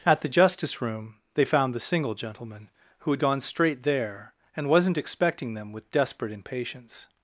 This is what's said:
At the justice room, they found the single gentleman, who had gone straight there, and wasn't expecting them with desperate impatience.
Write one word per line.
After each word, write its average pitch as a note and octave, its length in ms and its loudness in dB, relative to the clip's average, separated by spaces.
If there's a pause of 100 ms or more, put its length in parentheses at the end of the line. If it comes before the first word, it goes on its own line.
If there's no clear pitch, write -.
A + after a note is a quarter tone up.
At D#3 160 6
the D3 80 -4
justice E3+ 520 2
room, A2 340 -6 (200)
they C#3+ 100 4
found C3 300 2
the A#2+ 40 -2
single C#3+ 360 -2
gentleman, G#2+ 540 -12 (300)
who - 120 -2
had C#3 80 0
gone C#3 240 2
straight D3 420 0
there, A2 500 -2 (220)
and C#3+ 140 -4
wasn't F3 280 4
expecting D#3 560 -2
them G#2+ 200 -10
with - 180 -14
desperate B2 400 -2
impatience. B2 760 -10 (160)